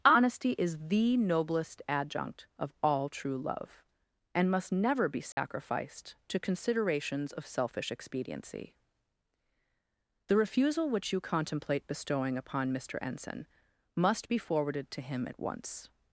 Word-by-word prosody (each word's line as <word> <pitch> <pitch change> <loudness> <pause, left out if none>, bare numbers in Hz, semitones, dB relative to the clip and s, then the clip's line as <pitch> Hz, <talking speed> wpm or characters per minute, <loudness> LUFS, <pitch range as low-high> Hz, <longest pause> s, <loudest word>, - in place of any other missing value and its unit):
Honesty 250 +1 +8
is 170 -3 0
the 210 +10 +4
noblest 165 -7 +2
adjunct 145 +1 -2
of 145 - -5
all 140 -2 +4
true 135 -1 -4
love, 130 - -6 0.5
and 180 +2 +5
must 185 +1 +1
never 235 +7 +4
be - - -4
sacrificed - - -5
to 190 - 0
considerations 180 -9 0
of 160 - -9
selfish 125 -5 -2
expediency. 130 +2 -7 1.5
The 200 - +5
refusal 285 +9 +4
which 215 -5 0
you 190 - +3
contemplate 150 -5 -1
bestowing 135 -2 -1
upon 130 0 -2
Mister 130 -1 -4
Ensign, - - -7 0.5
must 185 +6 +3
be 235 -1 +2
forwarded 145 -6 -1
to 145 - -7
him 130 -2 -4
at - - -10
once." - - -6
160 Hz, 130 wpm, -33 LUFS, 140-205 Hz, 1.5 s, Honesty